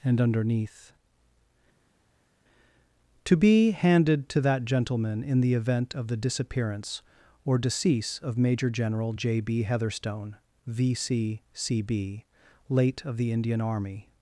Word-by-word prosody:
and 125 -3 +3
underneath: 115 -2 -1 2.3
"To 180 - +6
be 220 +4 +7
handed 165 -6 +4
to 150 - +1
that 135 -3 +1
gentleman 115 -3 -1
in 135 -2 +1
the 125 0 +3
event 125 +2 -1
of 125 -4 -6
the 120 -1 -3
disappearance 120 -4 -4 0.4
or 130 -2 +3
decease 125 - 0
of 125 -2 -6
Major 125 0 +2
General 115 -1 -2
J 115 +1 -1
B 115 +1 -2
Heatherstone, 105 -2 -4 0.3
V 125 +1 0
C, 110 -2 -2
C 115 -4 -2
B, 105 0 -5 0.4
late 130 0 +1
of 130 -5 -6
the 120 -1 -1
Indian 115 0 -1
Army." 105 -2 -5
120 Hz, 130 wpm, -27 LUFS, 110-130 Hz, 2.3 s, be